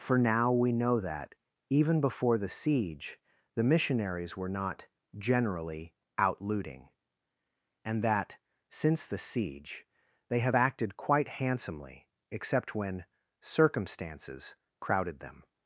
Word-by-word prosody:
For 130 - +2
now 120 0 +4
we 125 0 +4
know 120 0 +3
that, 75 -9 -7 0.3
even 155 +3 +4
before 125 -4 +2
the 100 -2 -4
siege, 105 - -2 0.3
the 115 - +1
missionaries 115 - +2
were 95 -1 -5
not 95 0 -4 0.3
"generally" 90 -9 -1 0.2
out - - +3
looting, 95 -11 -5 1.0
and 110 0 -2
that, 110 -4 +1 0.3
"since 155 0 +1
the - - -5
siege," 70 +2 -5 0.4
they 120 0 +2
have 130 +1 +2
acted 120 -5 +2
quite 145 0 +3
handsomely, 85 - -5 0.2
except - - -2
when 95 -4 -4 0.4
"circumstances" 95 - 0 0.2
crowded 90 -6 -1
them. - - -16
110 Hz, 120 wpm, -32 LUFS, 90-125 Hz, 1.0 s, now